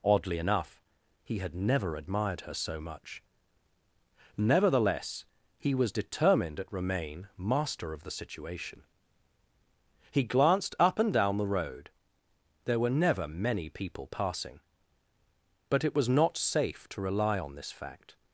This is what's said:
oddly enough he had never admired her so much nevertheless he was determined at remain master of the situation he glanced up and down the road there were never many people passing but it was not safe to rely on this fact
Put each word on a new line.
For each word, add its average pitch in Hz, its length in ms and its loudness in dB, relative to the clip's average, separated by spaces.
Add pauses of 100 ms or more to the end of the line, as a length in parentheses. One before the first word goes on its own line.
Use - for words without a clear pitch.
oddly 92 340 4
enough 87 440 -2 (420)
he 110 160 -4
had 90 140 -6
never 98 420 0
admired 92 460 -4
her 80 120 -12
so 80 280 -6
much - 420 -12 (1120)
nevertheless 120 880 2 (340)
he 139 160 0
was 127 160 2
determined 107 680 0
at - 120 -8
remain 92 560 -4 (100)
master 104 540 -2
of 76 120 -10
the 85 80 -10
situation - 720 -10 (1300)
he 139 120 2
glanced 151 560 4
up 185 180 4
and 220 140 2
down 101 260 4
the 104 80 2
road 78 440 -2 (760)
there 120 160 0
were 120 100 2
never 131 380 2
many 87 420 -2
people 78 380 -8
passing - 520 -6 (1080)
but 139 160 2
it 151 100 0
was 123 160 2
not 147 280 4
safe - 520 -2
to - 120 -8
rely 101 360 2
on 71 180 -6
this - 160 -12
fact - 440 -14 (180)